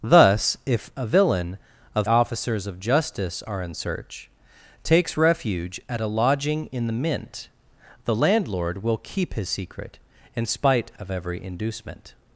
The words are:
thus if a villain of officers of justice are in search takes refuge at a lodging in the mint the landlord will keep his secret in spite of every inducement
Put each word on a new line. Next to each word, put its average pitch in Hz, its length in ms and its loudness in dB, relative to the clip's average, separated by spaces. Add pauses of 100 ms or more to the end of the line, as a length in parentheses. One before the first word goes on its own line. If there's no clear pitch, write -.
thus 113 600 6
if 123 320 -2
a 131 80 -4
villain 107 520 2 (360)
of 107 160 0
officers 113 640 0
of 90 120 -10
justice 104 640 -2
are 98 180 -6
in 85 120 -6
search - 560 -8 (540)
takes 175 340 2
refuge 104 720 0
at 117 120 -4
a 110 60 -2
lodging 139 640 0
in 120 160 -4
the 113 60 -2
mint 135 560 -6 (560)
the 113 100 0
landlord 107 680 0
will 113 140 0
keep - 360 -4
his 98 160 -4
secret - 520 -8 (360)
in 117 100 -2
spite 131 540 0
of 95 100 -10
every 90 340 -4
inducement 92 680 -8 (240)